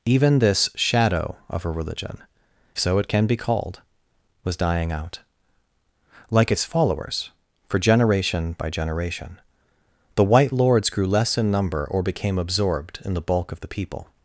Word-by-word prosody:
Even 140 +4 +5
this 100 -5 +4
shadow 115 -2 +1
of 85 - -6
a 85 - -4
religion, 80 -1 -7 0.6
so 90 +2 +2
it 100 - -1
can 105 0 +2
be 120 +1 +1
called, 105 -5 -3 0.6
was 90 -1 -4
dying 85 -1 -1
out, 80 +3 -8 1.1
like 115 0 +4
its - - +1
followers, 165 -4 -1 0.4
for 100 - +1
generation 95 -6 +3
by 80 - -5
generation, 80 +2 -5 0.8
the 105 - +5
white 130 +6 +6
lords 125 -4 +4
grew 100 -3 -1
less 105 +4 +1
in 110 -3 +2
number 90 -8 -1
or 95 -1 0
became 95 +1 -3
absorbed 90 -2 -2
in 95 - -3
the 85 - -3
bulk 90 +1 -2
of - - -11
the - - -11
people. - - -9
95 Hz, 155 wpm, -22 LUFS, 85-115 Hz, 1.1 s, white